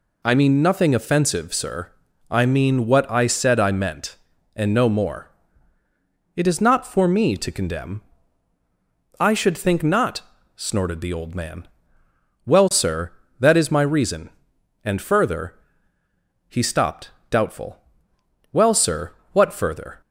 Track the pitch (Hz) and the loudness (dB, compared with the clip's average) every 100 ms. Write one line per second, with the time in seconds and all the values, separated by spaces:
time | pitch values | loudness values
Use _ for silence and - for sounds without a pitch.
0 | _ _ 117 127 143 139 165 190 170 120 | _ _ 0 4 4 4 2 2 2 2
1 | - 147 143 87 82 - - 73 90 _ | 2 0 2 -2 -6 -8 -8 -10 -12 _
2 | _ _ _ 117 123 135 135 131 113 135 | _ _ _ 0 2 2 2 0 2 2
3 | 135 117 120 - 131 120 98 98 95 73 | 2 0 0 0 2 2 2 0 -4 -6
4 | - - _ _ _ - 104 110 123 104 | -14 -16 _ _ _ -4 0 2 2 0
5 | 82 64 - _ _ _ _ _ _ _ | -2 -6 -16 _ _ _ _ _ _ _
6 | _ _ _ - 180 170 220 254 - 196 | _ _ _ -2 -2 2 2 2 0 0
7 | 180 190 202 95 - - 90 80 67 104 | 2 2 0 -2 -6 -6 -6 -6 -10 -12
8 | _ _ _ _ _ _ _ _ _ _ | _ _ _ _ _ _ _ _ _ _
9 | _ _ 208 220 196 165 185 170 151 202 | _ _ 0 2 0 0 0 0 2 0
10 | 247 - - _ _ - - 107 92 82 | -2 -6 -18 _ _ -12 -4 -2 -2 -4
11 | 87 85 82 90 80 82 - _ _ _ | -6 -8 -8 -10 -10 -14 -20 _ _ _
12 | _ _ _ _ - 180 190 - 87 80 | _ _ _ _ 0 2 4 2 -2 -4
13 | 87 - _ _ 135 165 147 151 143 156 | -8 -14 _ _ 4 4 2 0 0 0
14 | 123 82 - _ _ _ _ _ 104 98 | -2 -6 -14 _ _ _ _ _ -6 -6
15 | - 208 147 80 82 _ _ _ _ _ | 0 0 0 -4 -8 _ _ _ _ _
16 | _ _ _ _ _ 123 117 - 92 - | _ _ _ _ _ -4 -2 -2 -2 -6
17 | - _ _ 117 101 - - - _ _ | -20 _ _ -2 -2 -6 -16 -16 _ _
18 | _ _ _ _ _ 156 226 214 - 78 | _ _ _ _ _ 2 4 2 0 -4
19 | 78 _ _ 196 180 - 85 78 - - | -8 _ _ 2 2 0 -6 -4 -14 -18
20 | _ | _